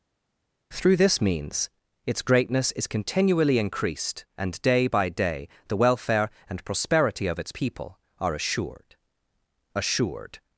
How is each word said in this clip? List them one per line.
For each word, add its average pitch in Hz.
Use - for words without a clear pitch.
Through 185
this 190
means, 82
its 120
greatness 127
is -
continually 160
increased -
and 92
day 127
by 98
day 85
the 107
welfare 113
and 92
prosperity 110
of 85
its 85
people -
are 87
assured -
assured. 90